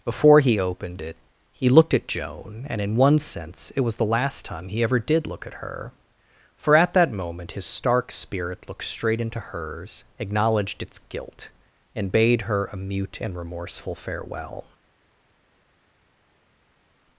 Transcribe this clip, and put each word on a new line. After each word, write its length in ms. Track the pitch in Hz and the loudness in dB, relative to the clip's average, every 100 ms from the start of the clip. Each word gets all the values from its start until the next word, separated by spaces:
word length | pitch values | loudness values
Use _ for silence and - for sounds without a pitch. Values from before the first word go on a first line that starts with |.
Before 360 | - - 151 151 | -6 4 8 8
he 200 | 131 104 | 8 2
opened 420 | 92 90 87 87 | 0 -4 -8 -8
it 160 | 80 - _ _ _ | -10 -12 _ _ _
he 160 | _ 127 | _ 6
looked 260 | 139 160 | 6 6
at 140 | 127 - | 0 -2
Joan 580 | 85 78 78 - 107 139 | -6 -6 -10 -12 -12 -6
and, 100 | 107 | -4
in 160 | 101 110 | 0 4
one 240 | 139 151 | 4 4
sense, 540 | - 95 80 - - - | 2 -2 -8 -10 -6 -2
it 60 | |
was 160 | 120 - | -2 -2
the 80 | 110 | -2
last 400 | 113 135 - - | 0 -2 -4 -8
time 240 | 82 90 | -10 -6
he 120 | 107 | -2
ever 160 | 117 123 | 0 0
did 300 | 113 160 147 | 2 0 0
look 180 | 85 | -10
at 120 | - - | -12 -12
her; 360 | - - 123 _ _ _ _ _ _ _ | -12 -10 -12 _ _ _ _ _ _ _
for 200 | - 151 | 4 6
at 180 | 175 | 6
that 180 | 185 165 | 4 2
moment 460 | 104 87 85 87 - | 0 -4 -6 -8 -6
his 80 | 95 | -4
stark 460 | - 127 123 - | -2 2 2 0
spirit 540 | - - 95 87 90 - | -8 -4 -4 -4 -8 -12
looked 160 | 101 | -10
straight 360 | - - 113 113 | -8 -2 0 0
into 200 | 113 113 | -2 -6
hers, 640 | - 87 78 76 98 - - - | -8 -8 -8 -10 -10 -10 -12 -10
acknowledged 640 | 101 104 110 107 98 - | -4 2 2 2 0 -6
its 160 | 104 - | -8 -8
guilt, 500 | _ - - - - _ _ _ _ 117 | _ -10 -10 -16 -20 _ _ _ _ -6
and 160 | 98 | 0
bade 300 | 110 117 120 | 4 4 4
her 240 | 104 101 98 | 2 -2 -2
a 100 | 95 | -6
mute 420 | 95 98 95 - | -4 -4 -4 -6
and 160 | 104 87 | -8 -6
remorseful 600 | 85 87 87 - - 87 | -8 -8 -6 -6 -6 -8
farewell. 720 | - 85 87 80 78 - - _ _ _ _ _ _ _ _ _ _ _ _ _ _ _ _ _ _ _ _ _ _ _ _ | -6 -8 -8 -8 -8 -12 -16 _ _ _ _ _ _ _ _ _ _ _ _ _ _ _ _ _ _ _ _ _ _ _ _